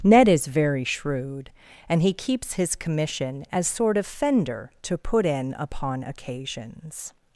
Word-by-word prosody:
Ned 230 +5 +10
is 165 -9 +5
very 140 -2 +1
shrewd, 135 0 -4 0.4
and 165 -1 +3
he 190 +2 +4
keeps 255 +7 -3
his 180 -5 0
commission 150 -4 -3
as 180 -2 +1
sort 220 -2 +2
of 205 - +1
fender 215 - -1
to 175 - -3
put 225 +3 +1
in 135 -4 -1
upon 135 -3 -5
occasions. 135 +2 -10
150 Hz, 145 wpm, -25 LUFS, 135-190 Hz, 0.4 s, Ned